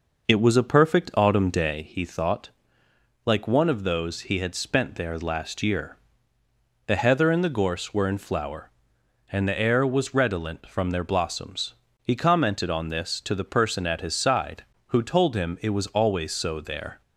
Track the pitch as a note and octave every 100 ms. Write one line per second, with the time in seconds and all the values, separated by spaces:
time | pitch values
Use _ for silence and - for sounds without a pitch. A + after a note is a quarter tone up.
0 | _ _ - G#2+ A#2 A#2+ B2 D3 D#3+ F3+
1 | - - G#2 G2+ F#2+ F2 D#2 D2+ E2 -
2 | E2+ - E2+ G#2 - _ _ _ _ _
3 | _ _ - G#2+ G#2+ B2+ E3 A#2 F#2+ E2+
4 | E2+ - - F#2+ F#2 - - C3+ A#2+ -
5 | E2+ E2 E2 D#2+ D#2 - G#2 F#2+ - -
6 | _ _ _ _ _ _ _ _ - G2
7 | A#2 C3 D#3+ E3 F3+ A2+ F#2+ F2 - G#2
8 | F#2+ G2 - F2 D2 D2+ - _ _ _
9 | _ _ _ G2 G2 F#2 A2 B2 C3+ C3+
10 | B2+ C3 B2 F2+ D#2+ - - - F2+ F2
11 | F2 F#2+ E2 - - - - _ _ _
12 | - B2 E3 F3 A#2 G2 F2 E2 E2 D#2+
13 | E2+ - - G2 F#2+ A#2+ A2 - F2+ E2
14 | E2+ - C#3 A#2+ D2+ - - _ _ B2
15 | A#2 F3+ F3 A2+ E2+ F2 A2 G2+ F#2+ G#2+
16 | A2 F#2+ D#2+ - F2 D#2 D2+ D2 D2 -
17 | _